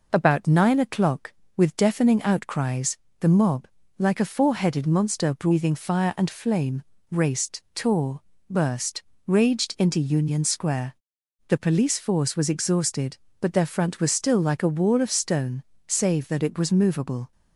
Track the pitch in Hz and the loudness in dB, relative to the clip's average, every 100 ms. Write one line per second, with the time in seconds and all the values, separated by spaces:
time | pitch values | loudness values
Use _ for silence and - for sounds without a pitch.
0 | _ 196 160 143 - 160 208 269 254 - | _ 2 2 2 2 4 4 2 -2 0
1 | 180 135 - _ _ - 170 - 208 - | 0 0 -10 _ _ 0 0 2 0 2
2 | 240 220 208 185 - - 131 127 131 - | 2 4 2 -2 -2 -4 -2 -2 -6 -8
3 | _ _ 170 185 214 131 - _ _ - | _ _ 4 4 4 0 -6 _ _ -2
4 | 196 190 196 - 277 233 190 143 147 170 | -2 0 -4 0 0 2 -2 0 0 0
5 | 208 - 160 139 170 170 160 151 - 180 | 0 -2 -2 -2 0 0 0 -2 -2 0
6 | 185 - 190 - 233 202 135 135 - - | 0 0 -4 -4 -4 -2 -2 -6 -10 -20
7 | _ 170 160 127 - - _ - 233 196 | _ -2 0 -2 -8 -12 _ -6 -2 0
8 | 135 139 _ - _ 190 143 127 - - | -2 -6 _ -20 _ -2 0 -2 -8 -10
9 | _ - - 190 240 240 - - 180 165 | _ -14 0 2 2 0 -4 0 0 2
10 | 139 151 151 151 151 - 160 135 127 _ | 0 0 0 -2 -2 -2 -4 -4 -6 _
11 | _ _ _ _ _ 170 170 165 269 - | _ _ _ _ _ 0 2 2 2 -2
12 | - 180 139 - 151 156 - 180 160 - | -2 -2 -2 -2 -2 -2 0 0 0 -4
13 | 135 - - _ 190 185 165 - 175 - | -6 -8 -20 _ -2 0 0 -2 -4 -2
14 | 160 - 269 226 156 151 170 156 190 247 | -2 0 0 2 2 0 -2 0 0 0
15 | 254 - - 160 127 127 - - _ - | 0 -4 -2 -2 -2 -6 -12 -20 _ -2
16 | 190 160 135 151 151 165 165 185 196 151 | 0 0 -2 -2 -2 -2 0 2 2 0
17 | 131 123 123 _ _ | -6 -6 -8 _ _